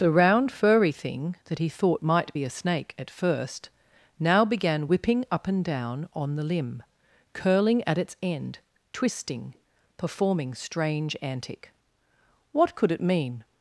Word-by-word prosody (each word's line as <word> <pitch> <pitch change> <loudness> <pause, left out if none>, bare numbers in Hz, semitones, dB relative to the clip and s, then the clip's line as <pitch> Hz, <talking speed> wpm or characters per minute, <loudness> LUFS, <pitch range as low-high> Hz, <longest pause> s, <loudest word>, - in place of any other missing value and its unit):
The 175 - +6
round, 190 +10 +6
furry 210 -6 +5
thing 150 +4 -6
that 160 -2 -6
he 165 0 0
thought 170 +2 +1
might 165 +2 +2
be 145 -3 -4
a - - -5
snake 175 +4 -3
at 130 - -11
first 160 -7 -3 0.5
now 180 +7 +5
began 170 -10 0
whipping 235 - +2
up - - -2
and 190 -2 0
down 140 +1 -5
on 145 -1 -4
the 150 - -3
limb, 150 -8 -3 0.5
curling 205 +5 +3
at 160 0 +1
its 180 - -3
end, 165 - -5 0.3
twisting, 65 - -4 0.4
performing 170 -6 -1
strange 155 +4 -3
antic. 130 -3 -8 0.8
What 335 +3 +3
could 215 - +2
it 165 - -1
mean? 140 -11 -1
165 Hz, 150 wpm, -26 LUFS, 145-190 Hz, 0.8 s, The